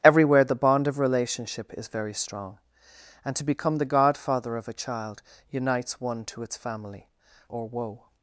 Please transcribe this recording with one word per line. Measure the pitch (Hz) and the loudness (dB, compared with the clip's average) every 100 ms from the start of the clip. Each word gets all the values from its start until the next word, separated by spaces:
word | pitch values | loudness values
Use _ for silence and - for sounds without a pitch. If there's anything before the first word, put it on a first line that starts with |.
Everywhere | 151 156 151 143 | 8 8 6 6
the | 131 | 6
bond | 123 135 139 143 | 2 4 4 2
of | 139 | 0
relationship | 135 127 123 - 117 - 90 | 0 0 -2 -6 -8 -10 -12
is | - 110 | -12 -8
very | 110 107 | -6 -6
strong, | 104 - 101 95 104 _ _ _ - - _ | -6 -8 -8 -10 -14 _ _ _ -20 -20 _
and | 139 | -8
to | 131 | -6
become | 147 139 165 | -4 -2 0
the | 156 139 | 0 2
godfather | 139 139 147 - 131 120 117 | 4 4 2 -2 -2 -2 -6
of | 113 | -8
a | |
child | 113 - 117 107 104 _ - _ | -10 -8 -6 -8 -12 _ -20 _
unites | 135 131 123 123 - | -4 -2 -2 -4 -8
one | 123 117 | -6 -6
to | 110 - | -10 -12
its | 113 - | -12 -10
family | 123 110 104 101 _ _ _ _ _ | -10 -10 -12 -16 _ _ _ _ _
or | 120 113 | -12 -8
woe. | 120 113 107 _ _ | -8 -8 -10 _ _